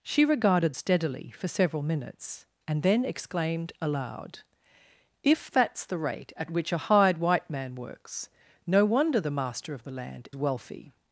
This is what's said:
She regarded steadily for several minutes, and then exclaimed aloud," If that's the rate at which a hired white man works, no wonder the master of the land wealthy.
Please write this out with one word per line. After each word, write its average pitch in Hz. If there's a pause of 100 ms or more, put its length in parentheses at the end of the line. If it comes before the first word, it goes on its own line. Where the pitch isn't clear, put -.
She -
regarded 190
steadily 156
for -
several 160
minutes, 147 (220)
and 151
then 226
exclaimed 165
aloud," 139 (840)
If -
that's -
the 180
rate 151
at 160
which 165
a 170
hired 196
white 170
man 135
works, - (360)
no 196
wonder 262
the 147
master 139
of 131
the 135
land 127
wealthy. 135 (180)